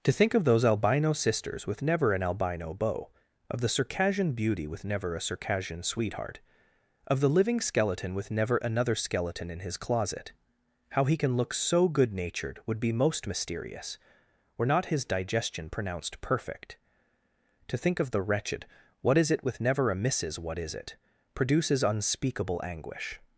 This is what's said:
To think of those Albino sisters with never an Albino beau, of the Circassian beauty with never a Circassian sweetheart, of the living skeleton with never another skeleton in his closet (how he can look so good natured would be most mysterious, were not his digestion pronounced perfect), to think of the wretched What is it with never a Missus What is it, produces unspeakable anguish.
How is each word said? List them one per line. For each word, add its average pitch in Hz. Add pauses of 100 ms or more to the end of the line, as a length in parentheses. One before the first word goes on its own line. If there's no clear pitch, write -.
To -
think 214
of 214
those 117
Albino 117
sisters -
with 104
never 151
an 95
Albino 90
beau, 104 (400)
of 120
the 120
Circassian 190
beauty 110
with 78
never 95
a 82
Circassian 92
sweetheart, - (680)
of 135
the 139
living 202
skeleton 98
with 98
never 110
another 117
skeleton 87
in 85
his 92
closet - (600)
(how 135
he 147
can 131
look 123
so 175
good 139
natured 85
would 113
be 117
most 127
mysterious, - (600)
were 120
not 151
his 147
digestion 95
pronounced 90
perfect), - (920)
to -
think 175
of 135
the 101
wretched 104 (360)
What 135
is 160
it 156
with -
never 127
a 92
Missus 92
What 82
is 82
it, - (400)
produces 143
unspeakable 101
anguish. - (180)